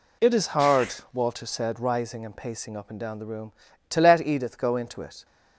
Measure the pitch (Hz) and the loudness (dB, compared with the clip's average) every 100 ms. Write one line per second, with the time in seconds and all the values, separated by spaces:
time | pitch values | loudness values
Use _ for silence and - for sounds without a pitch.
0 | _ _ 240 226 - 156 143 135 117 - | _ _ 4 4 0 2 6 6 2 -4
1 | - 127 120 - 120 - 113 117 123 120 | -10 -4 -2 -4 -12 -6 -4 -2 -2 -2
2 | 117 117 110 104 123 110 - 104 101 107 | -4 -10 -12 -12 -12 -12 -10 -12 -12 -10
3 | 113 107 107 110 110 _ _ _ _ 160 | -10 -10 -10 -10 -12 _ _ _ _ 6
4 | 170 165 151 147 123 - 123 123 117 - | 8 6 4 -2 -4 -4 -2 -2 -6 -12
5 | 76 - _ _ _ | -14 -16 _ _ _